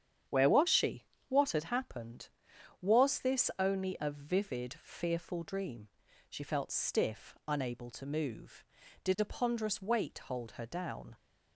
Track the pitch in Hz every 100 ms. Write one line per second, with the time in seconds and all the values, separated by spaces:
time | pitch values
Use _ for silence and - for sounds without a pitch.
0 | _ _ _ 135 139 220 339 - 131 123
1 | _ _ _ 269 277 156 160 247 - -
2 | 117 123 - _ _ - - - 180 226
3 | 277 - 254 262 - - 190 190 185 -
4 | 151 147 143 185 202 123 123 - - -
5 | 170 170 - 175 165 196 185 117 104 _
6 | _ - _ - 143 147 - - - -
7 | 131 110 - - - 147 127 120 123 -
8 | 139 151 147 110 - - _ _ - -
9 | - 185 208 - 240 233 214 - 190 233
10 | 160 - - 127 117 - 117 175 170 117
11 | 123 110 _ _ _